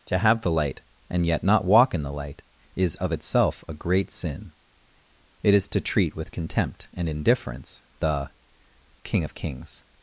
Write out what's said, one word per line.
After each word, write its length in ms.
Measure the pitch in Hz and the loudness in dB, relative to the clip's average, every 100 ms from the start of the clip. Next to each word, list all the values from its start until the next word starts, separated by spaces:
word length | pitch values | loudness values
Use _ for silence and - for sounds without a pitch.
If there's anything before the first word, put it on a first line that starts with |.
To 120 | - 92 | -2 2
have 240 | 110 110 | 4 4
the 100 | 90 | 2
light 300 | 80 73 - _ _ _ | 0 0 -4 _ _ _
and 160 | 90 | 0
yet 180 | 85 82 | 2 2
not 220 | 95 107 | 2 2
walk 280 | 90 107 131 | 6 6 6
in 100 | 82 | 0
the 80 | 71 | -4
light, 300 | 73 71 - _ _ _ | -6 -8 -10 _ _ _
is 200 | - 90 | -2 0
of 160 | - 90 | 0 -2
itself 520 | 78 - 123 95 - - | -2 0 2 2 -2 -12
a 60 | |
great 380 | 76 82 92 95 | -8 0 0 2
sin. 400 | - 80 71 104 _ _ _ _ _ _ _ _ _ | -2 -2 -6 -12 _ _ _ _ _ _ _ _ _
It 100 | 107 | 4
is 140 | 98 - | 4 2
to 120 | 101 | -2
treat 340 | - 113 85 | 0 0 0
with 160 | - 78 | -2 -6
contempt 560 | - 80 - 78 - - | -6 -2 0 -2 -4 -14
and 160 | - 85 | -4 -4
indifference 720 | 76 76 123 - - - - _ _ | 0 2 0 -2 -10 -12 -14 _ _
the. 300 | 80 73 67 _ _ _ _ _ _ _ | -2 0 -4 _ _ _ _ _ _ _
King 200 | - 101 | -4 -2
of 120 | 78 | -2
kings. 500 | - 80 65 - - _ _ | -6 -8 -6 -10 -12 _ _